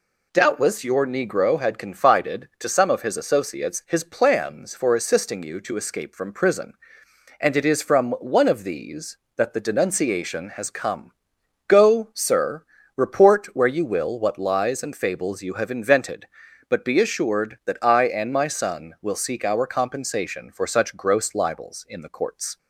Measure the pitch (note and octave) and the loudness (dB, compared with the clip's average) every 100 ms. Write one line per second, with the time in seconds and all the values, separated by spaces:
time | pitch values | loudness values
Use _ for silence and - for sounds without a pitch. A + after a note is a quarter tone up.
0 | _ _ _ F3 F3+ - C#3+ G#3+ B2 C3+ | _ _ _ 2 2 4 0 0 -2 0
1 | C3+ C3 A#2 G2+ G2 D3+ B2 G#2+ G2+ F#2 | 0 -2 -2 0 2 2 -2 -4 -12 2
2 | C3+ G#2 D2 A#2+ - _ A2+ - F#3+ A#2 | 4 4 0 -10 -12 _ -2 2 2 2
3 | A2+ F#2 - C#3+ C3+ C#2 C#2+ - _ E3 | -2 -6 0 0 0 -6 -6 -6 _ -4
4 | E3 - C4+ F3 D2 D2 - - B2+ A#2 | -4 2 2 2 -2 -10 -18 -2 2 2
5 | - A#2 - G2+ D#2+ F2 - G#2+ - - | 2 0 0 -8 -8 -10 -6 -6 -6 -10
6 | D2+ - F#2+ - F#3 - - - - - | -12 -10 -10 0 0 0 -8 -16 -20 -20
7 | _ _ _ _ D3 C#3 D3 D3 - C#3+ | _ _ _ _ 0 2 2 0 2 2
8 | B2 B2+ B2 E3+ C#4 B2 F#2+ D2+ A1 D#3 | 2 -6 0 2 4 0 -4 -8 -10 -12
9 | D#3+ - _ - A2+ A2+ G#2+ G#2+ F#3 - | -14 -18 _ -2 -2 -2 -2 0 0 0
10 | C#3 F#2 E2 E2+ G2 - G#2 - A2+ F2 | -2 -2 -4 -8 -10 -10 -10 -6 -6 -6
11 | - _ _ _ _ _ - G3+ G#3+ A3+ | -12 _ _ _ _ _ 4 8 8 4
12 | G#3+ - - G2 D#2 D3+ _ _ _ - | -2 -8 0 0 0 -6 _ _ _ -2
13 | B2+ - G3 G3+ - - B2 D3 D3 F#2 | -2 8 8 8 0 0 0 2 0 0
14 | D#2 A#2 G#2+ - F#2+ F#2+ G#2+ C3+ D3+ C#3 | -2 0 -2 0 0 0 0 -4 -8 -4
15 | G#2 F2 F2+ F#2+ F#2 F#2 G#2+ B2+ G#2+ C3+ | -4 -2 -6 -6 -8 -6 -4 -4 2 2
16 | - - - - - - _ A#2+ - C#3 | 2 -12 -14 -20 -20 -20 _ -2 2 0
17 | A3 - C3+ G#2 A2 - - - A#2+ A#2+ | 0 0 0 0 -2 -6 -8 0 4 4
18 | B2 G2 A2 C#3 D3+ - G2 D#2+ E2 - | 4 0 -4 -2 -4 -4 -6 -6 -12 -10
19 | G#2 F#2+ - B2 G2+ G#2+ B2+ - B2 C#3 | -6 -6 -6 -4 -2 -2 -2 -2 -4 -6
20 | B2+ A2 E2+ - B1 - F#2 A#2 A2 - | -6 -4 -6 -8 -14 -6 -2 0 -2 -4
21 | F#2+ G#2 - G#2 F2 D#2 - - - G#2 | 0 0 0 -2 -2 -4 -14 -16 -14 -14
22 | D2+ - - _ - - | -14 -8 -8 _ -12 -12